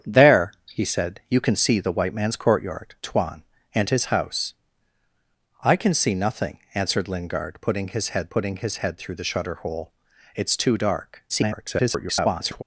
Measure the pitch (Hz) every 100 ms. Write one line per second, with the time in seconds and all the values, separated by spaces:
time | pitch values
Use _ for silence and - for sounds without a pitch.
0 | - 113 143 110 87 _ - - 104 -
1 | 87 95 _ 127 - 101 - 107 92 90
2 | 92 107 107 - - 107 95 - - -
3 | - - 82 80 _ _ _ 113 101 127
4 | - 104 - - - _ _ _ _ _
5 | _ _ _ _ _ _ 117 180 208 165
6 | - 92 104 - 95 - _ 98 95 110
7 | 92 90 87 82 80 - - 98 98 113
8 | - - 82 117 98 92 110 - 92 82
9 | - 90 87 92 87 82 82 80 78 _
10 | _ _ _ - 101 - 135 110 104 87
11 | - - _ - 107 - - - 123 -
12 | 90 - 95 85 - -